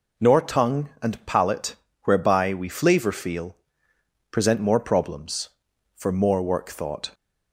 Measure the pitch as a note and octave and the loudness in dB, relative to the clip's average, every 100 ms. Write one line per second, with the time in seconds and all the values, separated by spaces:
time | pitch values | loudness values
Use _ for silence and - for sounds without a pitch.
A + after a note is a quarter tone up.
0 | _ _ A#2 D3 D#3 C#3 A#2+ C#3 D3 _ | _ _ 4 4 2 0 0 -2 -6 _
1 | A2+ G#2 - A2 F#2 G#2+ - - _ _ | -6 -6 0 2 2 -2 -6 -14 _ _
2 | - G2 G#2 F#2+ F#2+ F#2+ F2+ - D#3+ F3+ | 2 2 4 2 2 -4 -8 0 2 2
3 | A2 - F2+ E2+ F2 - _ _ _ _ | 0 -4 -6 -6 -8 -16 _ _ _ _
4 | _ _ _ - G#2 A2+ G#2 A2+ - G2 | _ _ _ 0 2 2 2 0 2 0
5 | E2 D2+ D#2 - - _ _ _ _ _ | 0 -10 -10 -10 -10 _ _ _ _ _
6 | G2+ F#2 G2+ F#2+ F2+ F2+ - - D2+ D2 | -4 0 2 2 0 -4 -4 -10 -8 -8
7 | - _ _ _ _ | -12 _ _ _ _